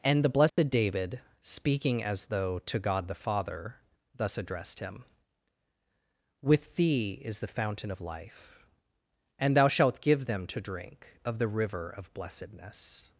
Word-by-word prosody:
And 145 +2 +5
the 145 - +5
blessed 150 +3 +5
David, 100 -3 0 0.2
speaking 140 -5 0
as 105 -1 -1
though 95 -3 -2
to 115 - 0
God 95 -3 -1
the 95 - -6
Father, 105 -4 -4 0.4
thus - - -1
addressed - - -5
Him: - - -10 1.4
With 150 +1 +3
Thee 130 - +1
is 110 -2 -4
the - - -5
fountain 105 -1 -4
of 95 -1 -8
life, 80 -1 -13 0.7
and 140 +1 +3
Thou 140 0 +10
shalt 135 -2 +5
give 150 -3 +4
them 100 -6 -3
to - - -5
drink - - -11
of 120 -1 -4
the 115 -1 +1
river 105 -6 -3
of 95 0 -14
blessedness. - - -6
110 Hz, 150 wpm, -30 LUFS, 95-140 Hz, 1.4 s, Thou